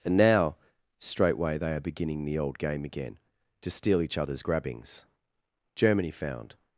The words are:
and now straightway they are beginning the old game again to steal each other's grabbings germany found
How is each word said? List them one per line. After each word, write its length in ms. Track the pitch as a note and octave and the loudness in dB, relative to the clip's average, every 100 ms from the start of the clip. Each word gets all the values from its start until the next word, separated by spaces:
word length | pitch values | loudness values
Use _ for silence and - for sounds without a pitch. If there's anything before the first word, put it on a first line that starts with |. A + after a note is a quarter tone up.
and 140 | F2 F#2 | 2 6
now 380 | A2 A2 D#2+ - _ _ _ _ | 6 6 2 -2 _ _ _ _
straightway 580 | - - F2+ C2 E2 D#2 | -8 2 2 2 -2 -2
they 160 | D#2+ | -2
are 60 | D#2 | -2
beginning 460 | E2 D2 D#2+ D2+ | -6 -4 -4 -4
the 140 | D2 D#2 | -4 -2
old 180 | C#2+ C2 | -4 -4
game 260 | D2+ D2 | -4 -4
again 320 | C#2+ - B1+ G#1 _ _ _ _ | -6 -8 -10 -12 _ _ _ _
to 80 | F2+ | -6
steal 320 | - A2 F#2 | -2 2 2
each 160 | D#2+ - | 2 -2
other's 260 | D2 C2+ | -4 -4
grabbings 640 | - D#2+ C#2 A#1 A#1 - _ _ _ _ _ _ _ | -2 -2 -2 -10 -12 -16 _ _ _ _ _ _ _
germany 360 | - A2 G2+ E2+ | 2 4 4 0
found 440 | - D2 B1 G#1+ - _ | -6 -8 -8 -12 -20 _